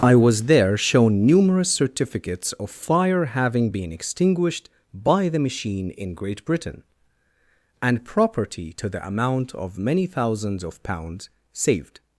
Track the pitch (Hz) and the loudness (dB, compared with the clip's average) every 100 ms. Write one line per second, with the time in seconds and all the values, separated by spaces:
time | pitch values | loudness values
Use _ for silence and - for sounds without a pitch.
0 | 123 123 117 110 117 151 95 104 - 127 | 8 6 6 2 4 4 4 0 2 4
1 | 113 101 113 180 190 185 180 - 135 - | 4 4 4 6 4 2 0 0 -2 -2
2 | 131 104 - 90 - - 101 - - 165 | -4 -4 -6 -6 -8 -8 -12 -10 0 2
3 | 185 185 151 131 127 120 117 95 87 82 | 2 0 -2 0 0 2 0 -2 -6 -8
4 | - - 180 175 175 165 _ _ _ 98 | -10 0 0 2 -2 -4 _ _ _ -4
5 | 113 185 180 156 135 - 107 98 92 - | 2 2 2 0 -2 -2 -4 -4 -4 -6
6 | 98 87 98 101 - 165 - - _ _ | -10 -8 -8 -8 -4 -4 -6 -14 _ _
7 | _ _ _ _ _ _ _ _ 123 120 | _ _ _ _ _ _ _ _ -2 -2
8 | - - 226 135 101 - 80 - 101 92 | -2 0 0 0 -6 -6 -12 -8 -8 -6
9 | 85 101 123 131 127 - 92 95 107 180 | -6 -2 0 -2 -4 -8 -10 -4 -2 0
10 | 180 - 117 107 104 95 85 - - 87 | -2 -2 -2 -2 -4 -6 -8 -10 -8 -8
11 | 82 87 - _ _ - - 95 - - | -8 -12 -16 _ _ -4 0 0 -4 -20
12 | _ | _